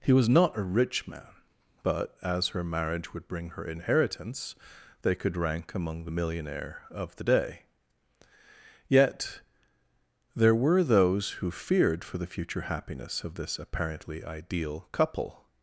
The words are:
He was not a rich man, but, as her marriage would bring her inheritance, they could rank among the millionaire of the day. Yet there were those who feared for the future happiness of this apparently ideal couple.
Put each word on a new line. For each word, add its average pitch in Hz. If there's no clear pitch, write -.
He 135
was 127
not 143
a 104
rich 101
man, 73
but, 82
as 90
her 90
marriage 82
would 85
bring 85
her 82
inheritance, 110
they 92
could 90
rank 82
among 82
the 85
millionaire 78
of -
the 87
day. 104
Yet -
there 113
were 160
those 101
who 90
feared 104
for -
the 87
future -
happiness 78
of 85
this -
apparently 80
ideal 80
couple. -